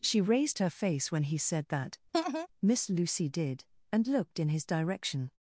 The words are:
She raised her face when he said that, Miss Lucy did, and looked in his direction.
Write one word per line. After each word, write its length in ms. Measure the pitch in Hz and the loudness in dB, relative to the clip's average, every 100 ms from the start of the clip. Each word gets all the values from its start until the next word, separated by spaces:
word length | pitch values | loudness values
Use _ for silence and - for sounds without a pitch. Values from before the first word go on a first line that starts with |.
She 180 | - 220 | 2 2
raised 400 | 185 247 294 - | 4 4 2 0
her 120 | 185 | 0
face 420 | - 202 143 - | 0 -2 0 0
when 120 | 160 | 0
he 140 | 143 156 | 0 0
said 280 | - 160 151 | 0 -2 -2
that, 300 | 143 131 - _ 339 339 311 339 _ | -4 -4 -12 _ -2 -2 -4 -8 _
Miss 280 | 196 247 - | 2 2 0
Lucy 380 | 175 175 - 156 | 0 0 0 -2
did, 380 | 170 147 131 - - _ | 0 -2 -4 -12 -20 _
and 160 | 214 226 | 0 2
looked 320 | 277 170 - | 0 0 -2
in 80 | 151 | 0
his 180 | 156 - | 0 0
direction. 680 | 165 160 196 - 139 127 _ _ | -2 0 -2 -4 -4 -6 _ _